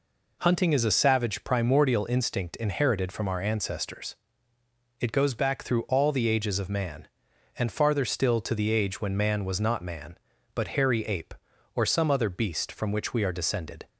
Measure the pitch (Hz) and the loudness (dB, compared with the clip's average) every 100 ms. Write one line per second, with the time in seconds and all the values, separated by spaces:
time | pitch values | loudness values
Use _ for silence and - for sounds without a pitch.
0 | _ _ _ _ 175 180 175 143 117 - | _ _ _ _ 2 4 4 4 2 2
1 | 143 131 117 - - 123 117 139 139 113 | 4 4 0 -4 -2 0 4 4 4 2
2 | 107 123 123 104 87 - 110 - 147 95 | 2 0 0 -4 -4 -4 -4 0 0 2
3 | 92 - 101 92 101 107 - 90 - - | -2 -2 -2 0 -2 -2 -4 -6 -8 -10
4 | - - _ _ _ _ _ _ _ _ | -14 -16 _ _ _ _ _ _ _ _
5 | 120 143 143 117 135 135 - 117 - 131 | 0 2 0 0 -2 -2 0 -2 2 2
6 | 147 139 113 110 107 95 92 101 90 73 | 2 2 2 2 0 -2 -2 -2 -4 -8
7 | - _ _ _ _ - 117 - 147 143 | -16 _ _ _ _ -4 -4 2 2 2
8 | 123 - 131 117 - 107 107 110 101 - | -2 0 2 2 0 0 2 2 0 -2
9 | 101 98 107 107 95 92 107 117 90 80 | -2 0 0 0 -2 0 0 0 -4 -8
10 | 76 - _ _ _ - 107 - 135 117 | -10 -16 _ _ _ -6 -2 0 0 0
11 | 110 92 - - _ _ _ - 110 - | -2 -4 -6 -16 _ _ _ -2 0 2
12 | 160 139 110 90 107 82 - - 104 104 | 2 2 0 0 -2 -2 -8 -4 -2 -2
13 | - 120 98 87 - 95 78 - - | -2 0 0 -2 -2 -4 -6 -10 -14